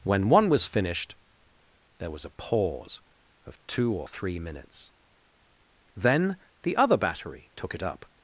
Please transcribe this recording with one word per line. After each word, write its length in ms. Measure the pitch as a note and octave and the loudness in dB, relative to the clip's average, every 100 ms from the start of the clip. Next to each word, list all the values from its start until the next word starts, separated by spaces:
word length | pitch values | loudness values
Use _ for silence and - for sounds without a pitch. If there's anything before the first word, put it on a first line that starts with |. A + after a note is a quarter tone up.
When 260 | F#2+ G2 G2+ | 2 2 6
one 200 | F3+ G#3+ | 6 6
was 180 | C#3 - | 2 2
finished 480 | A2 F#2 F2 - - _ _ _ _ _ _ _ _ | 0 0 -4 -8 -14 _ _ _ _ _ _ _ _
there 120 | F2 | -10
was 140 | D2+ | -10
a 60 | D#2+ | -12
pause 680 | - - A2+ F#2 C2 - - _ _ _ _ | -14 -2 0 0 -4 -12 -16 _ _ _ _
of 140 | - - - | -20 -20 -8
two 260 | - A#2+ | -2 0
or 160 | F#2 C#2+ | -2 -6
three 320 | - F#2+ F2 | -8 -6 -6
minutes. 520 | E2 D2 - - - _ _ _ _ _ _ _ _ _ _ - | -8 -12 -14 -18 -20 _ _ _ _ _ _ _ _ _ _ 0
Then 420 | A#2+ C#3+ F#3+ F#3+ _ _ | 4 4 2 -2 _ _
the 120 | E3+ - | -2 2
other 200 | C4 C#3 | 4 4
battery 540 | F2+ D#2+ - C#2 - - | 2 -2 -12 -14 -18 -12
took 180 | - | -10
it 100 | - | -6
up. 220 | F#2 - - _ | -6 -6 -16 _